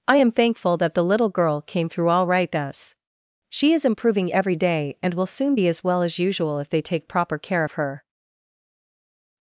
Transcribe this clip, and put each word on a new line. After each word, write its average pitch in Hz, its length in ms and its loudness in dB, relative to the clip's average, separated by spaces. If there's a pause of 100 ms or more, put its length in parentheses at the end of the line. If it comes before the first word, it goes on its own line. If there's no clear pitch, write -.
I 269 100 4
am 262 160 4
thankful 226 460 0
that 165 160 0
the 175 100 2
little 208 260 2
girl 160 320 0
came 165 280 -4
through 170 200 -2
all 180 180 2
right; 180 240 0
thus 143 440 -6 (540)
she 294 240 2
is 311 120 0
improving 208 480 0
every 190 220 2
day 160 460 -2
and 180 120 -2
will 180 120 -2
soon 277 300 0
be 196 160 2
as 165 160 -2
well 180 180 2
as 170 160 -2
usual 175 400 -2
if 143 100 -8
they 156 120 0
take - 280 -6
proper 175 300 -2
care 170 260 -2
of 147 100 -4
her. 139 320 -6 (1400)